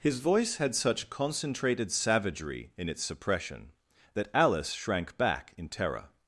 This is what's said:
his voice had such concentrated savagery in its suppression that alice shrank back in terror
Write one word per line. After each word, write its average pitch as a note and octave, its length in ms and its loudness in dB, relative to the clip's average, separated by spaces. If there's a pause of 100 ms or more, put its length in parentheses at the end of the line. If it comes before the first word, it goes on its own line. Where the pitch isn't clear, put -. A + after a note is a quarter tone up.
his C3+ 180 2
voice G3+ 360 4
had C#3 180 0
such - 380 0
concentrated C3+ 800 0
savagery D#2+ 840 0
in F2 140 -4
its D2 140 -6
suppression D2 680 -4 (440)
that G#2 180 -2
alice A#2 380 4
shrank F2+ 440 -2
back F#2 420 0
in E2 100 -10
terror C#2 440 -4 (160)